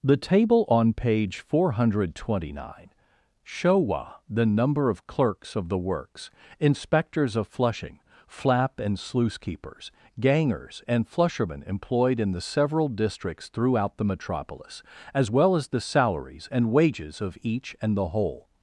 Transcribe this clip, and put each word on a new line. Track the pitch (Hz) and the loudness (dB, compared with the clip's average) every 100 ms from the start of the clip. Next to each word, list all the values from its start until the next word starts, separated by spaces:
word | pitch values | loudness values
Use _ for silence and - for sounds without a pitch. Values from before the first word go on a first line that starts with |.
The | 135 139 | 4 2
table | - 190 226 233 - | 4 2 4 2 4
on | 113 113 | 4 4
page | 110 120 110 104 - | 2 0 2 0 -6
four | - 151 180 | -2 2 2
hundred | 110 117 104 92 | 2 2 2 -2
twenty | - - 101 78 71 | -4 -4 -4 -4 -10
nine | - - - _ _ _ _ _ | -12 -16 -20 _ _ _ _ _
showa | - - 175 196 123 73 - - - | -16 -2 2 2 2 -2 -6 -18 -6
the | 107 113 | 0 2
number | 104 131 143 135 | 4 2 2 0
of | 92 | 0
clerks | - - 123 95 - | -6 0 0 0 -8
of | 110 85 | -8 -4
the | 95 | -4
works, | 90 80 64 - - _ - - | -2 -4 -8 -18 -20 _ -20 0
inspectors | 147 143 - 156 - - 139 | 0 0 0 0 0 -2 0
of | 107 101 | 0 -4
flushing, | - 120 - - - _ - _ | -2 -2 -2 -12 -16 _ -20 _
flap | - 131 123 131 - | -2 2 2 2 -2
and | 104 98 | -4 -4
sluice | - 123 117 - | -2 0 0 -2
keepers, | - - - - - _ _ - | -10 -10 -12 -18 -20 _ _ -2
gangers, | 131 151 151 92 - - - | 2 2 2 -2 -8 -16 -2
and | 120 110 | -2 0
flushermen | - 170 - 98 71 71 | 0 0 0 -4 -4 -8
employed | 98 - 120 123 123 | -8 -2 0 2 2
in | 101 | 0
the | 90 | -2
several | - - 147 156 151 | -4 0 0 0 -2
districts | 107 110 - 95 78 - | 0 -2 -2 -8 -8 -10
throughout | - 127 120 101 - | -2 2 2 0 0
the | |
metropolis, | 104 92 - 82 69 67 - - - - - | -2 -2 -4 -6 -6 -14 -16 -20 -20 -20 -6
as | 139 117 | -2 2
well | 123 185 175 | 4 4 2
as | 135 | 0
the | 123 | -6
salaries | - 151 120 80 65 67 - | 0 2 2 -2 -8 -16 -4
and | 127 113 | 0 2
wages | 127 165 117 76 - | 4 4 0 -10 -6
of | 98 - | -8 -6
each | 113 117 - - | -4 -4 -8 -4
and | 107 101 | 0 0
the | 92 | 0
whole. | 107 92 - _ _ | 0 -2 -4 _ _